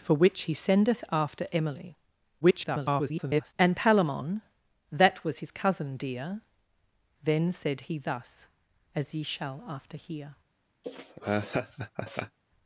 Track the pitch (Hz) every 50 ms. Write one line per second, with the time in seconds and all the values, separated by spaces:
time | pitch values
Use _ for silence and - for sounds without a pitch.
0 | - - 160 143 175 202 - - - - 151 - - - 190 202 208 247 226 -
1 | - - 160 156 151 143 - - 170 - - 160 160 156 135 - - - - _
2 | _ _ _ _ _ _ _ _ 147 175 - - - - 143 160 135 147 143 143
3 | 151 135 151 170 - 139 139 151 - - - - 185 180 180 - - 226 214 208
4 | 175 147 135 - 131 156 196 220 _ _ _ _ _ _ _ _ _ _ 156 143
5 | 185 190 - - - 165 135 - 170 - _ - - 196 180 - 156 139 135 120
6 | 143 135 123 120 131 170 196 220 _ _ _ _ _ _ _ _ _ _ _ _
7 | _ _ _ _ - 156 151 156 165 175 175 - - 151 139 131 - - 170 147
8 | 135 165 135 123 - - - - - _ _ _ _ _ _ _ _ _ _ 160
9 | 139 - - 156 151 - - - 160 139 131 151 240 240 151 135 _ _ - 151
10 | - - 160 147 139 147 143 _ _ _ _ _ _ _ _ _ _ - - -
11 | - - - - - 104 104 104 107 - - 127 110 - - - 110 - _ -
12 | - - - - - - _ _ _ _ _ _ _